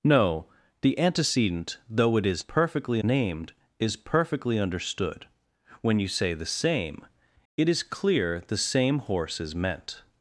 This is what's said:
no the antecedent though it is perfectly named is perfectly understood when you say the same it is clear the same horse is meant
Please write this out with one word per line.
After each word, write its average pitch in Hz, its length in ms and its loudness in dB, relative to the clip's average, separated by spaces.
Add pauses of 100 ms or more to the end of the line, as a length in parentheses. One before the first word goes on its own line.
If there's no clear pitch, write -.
no 104 440 4 (340)
the 135 160 4
antecedent 123 800 0 (100)
though 113 280 4
it 101 80 2
is 92 200 0
perfectly 143 640 -2
named 104 500 -2 (260)
is 110 180 -2
perfectly 143 640 -2
understood 90 680 -4 (540)
when 110 180 2
you 98 100 0
say 90 260 -2
the 80 100 -8
same 107 600 -2 (520)
it 160 120 2
is 170 140 0
clear 90 640 0
the 107 100 -2
same 135 420 2
horse 90 400 -4
is 78 160 -6
meant 87 480 -6 (180)